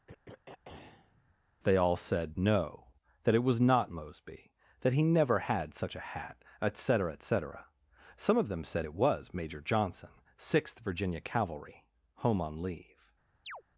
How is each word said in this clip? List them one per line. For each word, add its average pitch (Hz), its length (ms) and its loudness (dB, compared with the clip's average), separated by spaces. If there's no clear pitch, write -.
They 95 120 6
all 90 200 4
said 85 440 -2
"No," 92 560 0
that - 120 4
it 120 80 4
was 123 160 2
not 123 320 4
Mosby, 78 640 -14
that 127 140 2
he 147 80 4
never 156 380 4
had 82 340 -2
such - 200 -6
a - 180 -12
hat - 300 -12
et 104 160 0
cetera, 98 340 0
et 69 100 -14
cetera. 80 440 -4
Some - 220 2
of 190 100 2
them 87 160 -4
said 80 240 -4
it 76 80 -8
was 92 400 0
Major 78 300 -8
Johnson, 107 480 -2
Sixth - 440 -2
Virginia 90 420 -4
Cavalry, 85 680 -6
home 107 260 2
on 78 180 -4
leave. - 500 -10